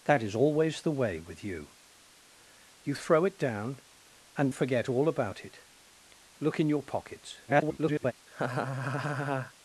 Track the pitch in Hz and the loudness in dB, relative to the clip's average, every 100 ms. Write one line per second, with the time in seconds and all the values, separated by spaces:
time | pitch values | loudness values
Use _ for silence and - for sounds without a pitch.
0 | - 147 107 110 147 151 160 151 165 139 | 4 4 4 2 4 4 2 0 -2 0
1 | 117 82 82 87 104 82 73 - - - | 0 -2 -8 -10 -8 -8 -10 -20 -20 -20
2 | - - - - - - - - - 135 | -20 -20 -20 -20 -20 -20 -20 -10 -6 -6
3 | - 160 190 - 143 104 113 135 - - | 4 4 4 0 -2 -2 -6 -8 -16 -20
4 | - - - - 139 - 135 127 110 123 | -20 -20 -10 0 0 0 0 0 2 2
5 | 156 139 110 - - - - - - - | 2 0 -4 -6 -16 -18 -20 -20 -20 -20
6 | - - - - 147 - 151 147 - 98 | -20 -20 -20 -4 -2 0 0 0 -2 -6
7 | - - - - - 143 151 - 147 147 | -6 -16 -16 -20 2 4 4 0 0 2
8 | 127 - - - 127 120 120 135 131 143 | 0 -4 -18 -6 -2 -2 -2 -4 -4 -4
9 | 143 143 143 135 127 - | -4 -4 -2 -4 -6 -14